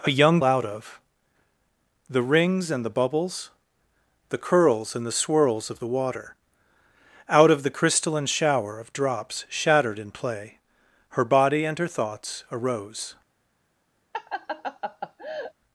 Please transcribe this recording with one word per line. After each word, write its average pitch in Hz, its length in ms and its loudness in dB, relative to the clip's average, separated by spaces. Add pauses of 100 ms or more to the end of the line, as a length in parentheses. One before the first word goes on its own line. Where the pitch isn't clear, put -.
A 151 80 0
Young 147 320 6
Out 131 220 2
of - 340 -14 (1080)
the 127 120 2
rings 170 480 2
and 127 140 -2
the 113 60 -4
bubbles, 151 640 -2 (760)
The - 100 -6
curls 127 600 2
and 117 80 -6
the 113 80 -6
swirls 143 560 0
of 110 100 -12
the 120 80 -8
water, 127 480 -6 (920)
Out 156 200 8
of 143 140 4
the 139 60 0
crystalline 156 560 -2
shower 123 520 -2
of 113 140 -16
drops 127 560 -6
shattered 135 500 2
in 104 140 -12
play, 110 460 -10 (540)
Her 127 120 0
body 139 400 4
and 156 160 -6
her 170 80 -2
thoughts - 640 -8
arose. 113 640 -6 (2500)